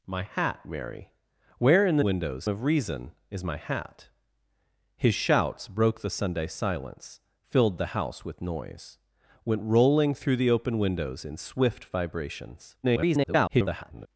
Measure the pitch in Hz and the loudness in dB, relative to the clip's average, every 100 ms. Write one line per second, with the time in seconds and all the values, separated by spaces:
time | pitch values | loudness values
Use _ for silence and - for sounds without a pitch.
0 | - 95 92 - 160 - - 78 60 52 | -6 -6 -6 -4 -4 -4 -8 -8 -8 -12
1 | - _ _ _ _ _ 120 180 202 151 | -18 _ _ _ _ _ 4 6 4 4
2 | 107 95 80 65 104 101 131 160 98 67 | 2 2 -2 -2 -4 -2 0 0 -2 -6
3 | 64 _ _ 98 90 73 - 127 - - | -8 _ _ -6 -6 -6 -6 -8 -8 -18
4 | - _ _ _ _ _ _ _ _ _ | -20 _ _ _ _ _ _ _ _ _
5 | 123 - - 143 76 - - 98 113 - | 0 2 2 2 2 -4 -10 2 2 2
6 | 98 - 98 82 82 - 104 82 65 - | -6 -2 -2 -2 -4 -4 -4 -4 -6 -14
7 | - - _ _ _ 131 110 87 85 110 | -20 -20 _ _ _ 2 2 0 -4 -2
8 | 71 - - - 90 80 50 - - _ | -4 -8 -14 -8 -6 -6 -8 -14 -20 _
9 | _ _ _ _ - 107 107 113 131 151 | _ _ _ _ -4 -2 4 6 6 6
10 | 147 139 - 123 127 117 123 113 98 87 | 2 0 0 2 4 2 2 0 0 0
11 | 71 67 76 76 - - 127 - - 92 | -4 -6 -10 -10 -10 0 0 0 -8 -4
12 | 87 85 73 - 57 - - _ 127 117 | -4 -4 -8 -10 -14 -16 -20 _ 0 2
13 | 170 147 139 160 104 131 95 80 - - | 2 2 2 2 2 2 0 -4 -12 -18
14 | - | -18